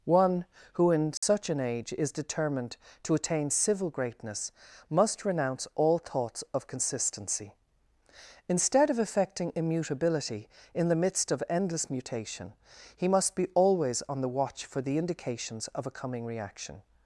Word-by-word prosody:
One 180 +1 +5 0.3
who, 175 0 +5
in 155 -2 +2
such 205 +4 +2
an 160 -4 0
age, 120 -3 -3
is 150 -3 -1
determined 150 -5 -3 0.3
to 165 - +1
attain 155 -1 0
civil 195 +2 +3
greatness 120 -6 -5 0.4
must 200 +8 +3
renounce 145 -9 -1
all 160 +2 +5
thoughts 120 -7 -4
of - - -3
consistency. - - -1 1.0
Instead 265 - +5
of 290 - +1
affecting 195 -5 0
immutability 160 -7 -1 0.2
in 170 -1 +1
the 170 - +5
midst 185 +3 +2
of - - 0
endless 170 -2 0
mutation, 125 -5 -7 0.4
he 180 - -1
must 190 0 +4
be 180 -1 0
always 180 -10 +4
on 140 -1 -4
the 130 - 0
watch 135 +1 -2
for 135 - -5
the 140 +2 -1
indications 125 -9 -4
of 140 - -7
a 135 - -6
coming 125 -3 -7
reaction. 115 -4 -9
155 Hz, 150 wpm, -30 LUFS, 130-180 Hz, 1.0 s, One